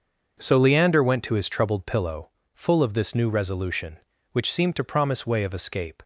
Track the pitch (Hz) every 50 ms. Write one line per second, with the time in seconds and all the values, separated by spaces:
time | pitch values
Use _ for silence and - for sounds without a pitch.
0 | _ _ _ _ _ _ _ _ - - 143 131 131 135 143 151 170 180 160 156
1 | 131 123 131 123 - - 113 104 95 - - - 113 104 107 98 - - - 110
2 | 92 82 80 76 - _ _ _ _ _ _ _ - - 175 165 143 113 101 117
3 | 101 - - 120 120 113 107 107 101 90 98 92 95 90 - - - 82 80 -
4 | _ _ _ _ _ _ _ 123 - - - - 175 180 165 - 127 - - 151
5 | 143 139 131 - - 113 117 110 101 95 95 90 - - - 98 87 80 - -
6 | -